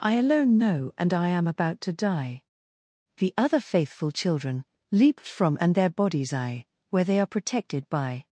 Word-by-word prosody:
I 215 0 +3
alone 260 -1 +4
know 175 - +1
and 175 +1 +1
I 175 -1 +1
am 175 -1 +1
about 165 0 -2
to 185 - -4
die. 150 -10 -3 0.8
The 185 -1 -1
other 300 +3 +3
faithful 170 - -2
children, 145 -6 -2 0.3
leaped 265 +8 +4
from 160 -7 0
and 175 +1 +4
their 185 -2 +3
bodies 160 -8 -1
I 125 -2 -5 0.2
where 185 -2 +2
they 195 +2 +2
are 200 - +2
protected 200 - -4
by 135 -4 -4
175 Hz, 170 wpm, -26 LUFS, 145-205 Hz, 0.8 s, alone